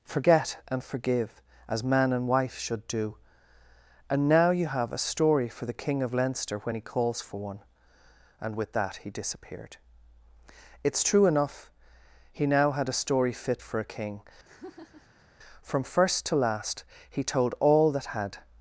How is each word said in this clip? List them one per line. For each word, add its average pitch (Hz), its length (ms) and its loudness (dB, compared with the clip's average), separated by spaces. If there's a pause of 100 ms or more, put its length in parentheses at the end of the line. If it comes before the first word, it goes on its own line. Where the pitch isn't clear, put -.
Forget - 640 2
and 131 160 -4
forgive 123 580 -4 (260)
as 110 160 -4
man 131 300 2
and 123 140 -2
wife 127 300 0
should 110 300 -6
do, 107 300 -4 (920)
and 143 180 0
now 165 240 6
you 180 160 0
have 131 240 -2
a - 60 -6
story 151 500 0
for - 180 -10
the 113 80 -6
king 139 300 -2
of 120 100 -4
Leinster 127 460 -2
when 113 160 -6
he 113 60 -6
calls 120 420 -2
for - 180 -10
one"; 101 200 -8 (800)
and 110 160 -6
with 107 160 -4
that 98 320 -2
he 104 60 -8
disappeared. - 680 -10 (1080)
It's - 200 0
true 202 220 6
enough 147 440 0 (600)
he 147 140 -2
now 143 260 4
had 135 160 -2
a 127 60 -2
story 127 400 2
fit - 280 -2
for - 200 -4
a 110 120 -8
king. 104 300 -8 (1400)
From 135 220 -2
first - 440 0
to 160 100 0
last 110 460 0 (280)
he 139 120 -4
told 123 380 0
all 151 300 6
that 135 160 -4
had 101 320 -6 (220)